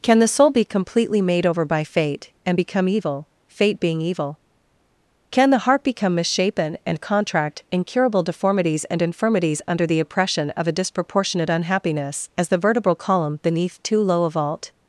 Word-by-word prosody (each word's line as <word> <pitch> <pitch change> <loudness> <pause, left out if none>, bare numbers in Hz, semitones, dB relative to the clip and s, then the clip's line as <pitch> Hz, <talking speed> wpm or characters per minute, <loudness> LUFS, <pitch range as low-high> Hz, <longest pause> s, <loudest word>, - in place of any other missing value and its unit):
Can 230 -1 +5
the 230 0 +6
soul 280 +7 +6
be 240 -7 +2
completely 215 +2 0
made 175 -1 +1
over 170 -1 +2
by 155 0 -1
fate, 150 -2 -3
and 180 0 0
become 185 +1 0
evil, 155 -8 -2 0.2
fate 205 -1 0
being 165 -2 0
evil? 155 -3 -4 0.9
Can 265 +1 +5
the 255 -2 +3
heart 270 +2 +4
become 205 -9 0
misshapen 170 -1 0
and 160 - -3
contract 185 -8 -1
incurable 195 +3 +1
deformities 175 -2 0
and 170 0 -3
infirmities 170 -3 0
under 175 -1 0
the 165 -1 +1
oppression 160 -2 -1
of 170 - -4
a 165 - +1
disproportionate 180 0 -1
unhappiness, 165 -4 -2
as 175 -1 0
the 185 - +2
vertebral 205 -2 +2
column 160 -6 -1
beneath 170 +1 -1
too 215 -1 +1
low 175 -4 +2
a 165 - 0
vault? 155 -1 -4
180 Hz, 170 wpm, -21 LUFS, 165-205 Hz, 0.9 s, the